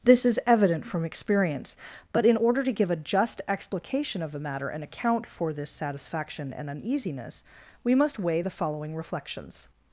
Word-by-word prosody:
This 250 Hz, 0 st, +9 dB
is 240 Hz, -2 st, +6 dB
evident 200 Hz, -9 st, +5 dB
from 165 Hz, -2 st, -3 dB
experience; 175 Hz, -3 st, +1 dB, 0.4 s
but 230 Hz, -, +2 dB
in 230 Hz, 0 st, +8 dB
order 240 Hz, +4 st, +3 dB
to 260 Hz, -, +1 dB
give 210 Hz, -4 st, +1 dB
a 175 Hz, -, +2 dB
just 195 Hz, +6 st, 0 dB
explication 200 Hz, -, -2 dB
of 155 Hz, -2 st, -5 dB
the 145 Hz, -, -8 dB
matter, 140 Hz, -2 st, -5 dB
and 150 Hz, 0 st, -7 dB
account 235 Hz, +9 st, -1 dB
for 165 Hz, -2 st, -4 dB
this 145 Hz, 0 st, -5 dB
satisfaction 145 Hz, -1 st, -5 dB
and 150 Hz, -1 st, -8 dB
uneasiness, 170 Hz, -, -4 dB, 0.4 s
we 245 Hz, +1 st, +4 dB
must 285 Hz, -1 st, +4 dB
weigh 170 Hz, -3 st, 0 dB
the 190 Hz, -, -3 dB
following 155 Hz, -4 st, -5 dB
reflections. 160 Hz, +1 st, -7 dB
175 Hz, 175 wpm, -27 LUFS, 150-235 Hz, 0.4 s, This